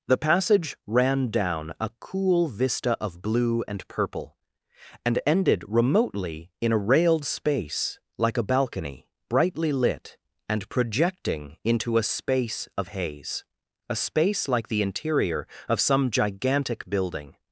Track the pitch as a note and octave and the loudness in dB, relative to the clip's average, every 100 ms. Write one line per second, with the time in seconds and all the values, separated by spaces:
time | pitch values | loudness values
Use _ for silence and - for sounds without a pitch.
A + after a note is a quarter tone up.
0 | - B2+ D#3 F3+ F#3 G3+ D#3 - - A#2 | 2 2 4 0 4 2 2 -12 0 2
1 | B2+ C3+ B2+ G#2+ F#2 D#2+ D#2 - A2 _ | 4 2 0 0 0 -2 -4 -6 -8 _
2 | - F#3+ F#3+ F3 E3 G2+ B2+ - B2 A#2 | -8 -2 2 2 2 0 -2 0 -2 -2
3 | G#2 F2 A2 A#2 A#2+ A#2 - G2+ - - | -4 -4 -2 2 2 0 -2 -6 -6 -4
4 | G2 F2 C#2+ _ _ _ _ _ - - | -2 -2 -8 _ _ _ _ _ -20 -6
5 | A#2+ A#2 - F3+ D#3+ G2 - A2+ B2 F#3 | -2 0 2 2 2 0 2 2 4 2
6 | A#3+ G2+ F2+ D#2 E2+ _ A2+ A2+ G2+ C#3+ | 0 -2 -4 -6 -12 _ 0 2 4 4
7 | F3 D#3+ D3 - D3+ C#3 D2+ - - - | 4 2 -2 -4 -2 -2 -4 -6 -6 -8
8 | _ - A2+ A#2 G#2 C3 C3+ - D#2 C2+ | _ -2 0 0 0 0 0 -2 -6 -8
9 | _ _ _ B2 F3+ E3 D#3+ C#3 A#2+ D2+ | _ _ _ 0 2 0 -2 2 2 0
10 | - - _ _ - G#2+ - - A#2+ G#2+ | -10 -20 _ _ -4 -4 -2 -2 0 0
11 | F3 - G#2 D#2 D2 D2+ A#2 A#2 A#2 A2+ | 0 -2 -4 -4 -8 -6 0 0 2 0
12 | G#2+ - - C3 A#2 - - - F#2+ G2 | 0 -6 -2 0 0 -6 -8 -6 -6 -4
13 | E2+ D2 C#2+ - _ _ _ _ _ A#2 | -4 -6 -10 -12 _ _ _ _ _ -6
14 | - D3+ F3+ G#3 - B2 A2+ G#2+ G2 - | -2 0 0 0 -2 -2 0 0 0 -2
15 | D#3 D3+ F#2+ D#2+ C#2+ - - A2+ - C#3 | 0 2 2 0 -6 -14 -2 0 2 2
16 | C3 B2 G#2 G2 B2+ C#3+ C#3 A#2 - G2 | 2 2 0 0 0 0 -2 -6 -2 0
17 | F#2 D#2+ D2 - _ | 0 -4 -10 -20 _